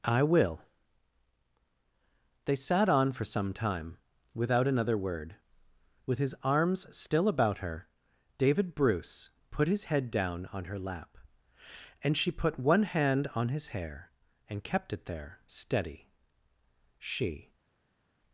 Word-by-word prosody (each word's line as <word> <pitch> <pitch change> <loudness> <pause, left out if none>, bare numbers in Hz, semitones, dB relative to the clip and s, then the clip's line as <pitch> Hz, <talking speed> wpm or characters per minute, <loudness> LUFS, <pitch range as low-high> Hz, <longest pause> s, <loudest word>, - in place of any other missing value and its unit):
"I 120 +4 +4
will." 150 - +4 1.8
They 140 - +2
sat 180 +10 +3
on 135 -1 +5
for 120 -4 -5
some 100 -2 -1
time 95 -7 -4 0.4
without 120 +2 +2
another 120 -4 +2
word. 85 -5 -5 0.7
With 130 -2 0
his 140 -1 0
arms 170 +8 +2
still 160 +6 +2
about 110 - +2
her, 85 -2 -7 0.5
David 165 +7 +3
Bruce 135 - +1 0.2
put 150 - +1
his 205 +3 +1
head 140 -6 0
down 95 -5 -2
on 95 -1 -8
her 100 +2 -7
lap, 95 -4 -9 0.8
and 145 +2 +2
she 175 - +3
put 160 -4 -2
one 160 +11 +5
hand 145 -7 +2
on 115 +1 0
his 150 +3 -2
hair, 80 -4 -9 0.4
and 100 -1 -7
kept 190 - -3
it - - -7
there 80 -5 -10
steady. - - -3 0.9
She - - -4
130 Hz, 130 wpm, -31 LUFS, 95-150 Hz, 1.8 s, on